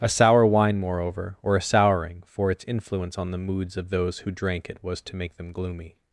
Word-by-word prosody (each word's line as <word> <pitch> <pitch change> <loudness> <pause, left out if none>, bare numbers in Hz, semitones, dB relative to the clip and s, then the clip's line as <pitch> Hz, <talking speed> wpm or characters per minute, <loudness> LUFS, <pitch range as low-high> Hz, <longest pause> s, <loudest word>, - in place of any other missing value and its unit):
A 115 - +3
sour 115 +1 +8
wine, 105 -1 +4
moreover, 90 +1 -4
or 100 - +2
a 95 - +2
souring, 90 -4 +3
for 100 -1 -2
its 95 - -3
influence 100 -6 -5
on 90 -2 -5
the 90 - -5
moods 95 0 -5
of 90 -1 -7
those 90 -1 -2
who 100 - -6
drank 90 -2 -4
it - - -12
was 90 -1 -6
to 95 - -12
make 90 -2 -7
them 85 -1 -13
gloomy. 85 -2 -9
95 Hz, 225 wpm, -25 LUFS, 90-100 Hz, -, sour